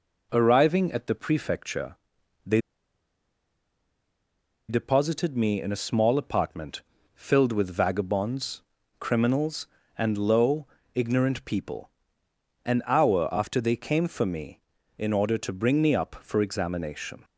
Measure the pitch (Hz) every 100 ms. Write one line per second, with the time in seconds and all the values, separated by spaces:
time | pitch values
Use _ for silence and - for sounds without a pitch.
0 | _ _ _ 120 117 120 151 180 185 117
1 | - 107 - 151 - 85 - - 67 -
2 | _ _ _ _ - 110 - _ _ _
3 | _ _ _ _ _ _ _ _ _ _
4 | _ _ _ _ _ _ - 113 - 135
5 | 151 160 165 127 110 104 87 101 - 110
6 | 110 139 135 104 82 82 76 - _ _
7 | _ _ - 139 131 107 92 87 92 92
8 | 92 98 107 131 - - _ _ _ _
9 | - 117 120 131 156 156 - _ _ -
10 | 110 104 104 113 120 151 147 _ _ 120
11 | 117 127 131 127 - 101 - 58 - _
12 | _ _ _ _ _ _ - 123 120 139
13 | 143 92 80 90 - 127 117 117 - 156
14 | 170 - 104 82 69 - _ _ _ -
15 | 107 104 107 113 - 92 117 147 156 113
16 | 80 - - 107 101 - 87 87 78 76
17 | - - _